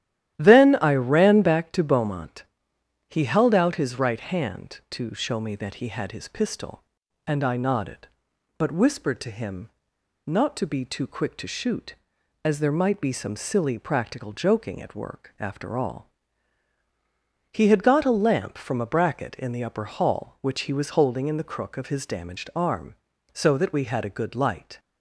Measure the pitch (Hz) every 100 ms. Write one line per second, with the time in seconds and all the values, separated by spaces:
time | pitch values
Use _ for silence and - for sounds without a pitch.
0 | _ _ _ - 156 240 277 277 151 139
1 | 123 151 196 208 175 160 165 - 151 131
2 | 107 90 78 - - _ _ _ _ _
3 | _ 160 131 170 247 202 175 170 135 123
4 | 131 113 - 180 120 95 87 - _ -
5 | 117 110 - 117 110 101 101 - 123 101
6 | 98 - - - 214 - - - _ _
7 | _ _ - 147 135 123 131 123 82 -
8 | - _ _ _ _ _ 160 160 262 -
9 | 151 123 120 104 107 92 113 _ _ _
10 | _ _ - 170 285 - 170 139 127 -
11 | 135 - 151 - - - 247 196 - -
12 | _ _ _ _ 156 147 151 156 190 202
13 | 139 123 101 107 - 202 147 113 - 139
14 | 113 - 107 107 185 226 104 87 - 104
15 | - - - _ 104 - 101 120 110 -
16 | - _ _ _ _ _ _ _ _ _
17 | _ _ _ _ _ - 214 208 247 285
18 | 269 220 220 156 98 - - 127 113 160
19 | 175 - - - 127 120 113 - 107 -
20 | 165 98 - _ 135 - - 139 143 -
21 | 135 123 143 156 - - 98 - 131 139
22 | - 98 87 90 - 170 175 98 - -
23 | _ _ _ - 165 135 185 147 127 117
24 | 104 - 110 117 135 - _ - _ _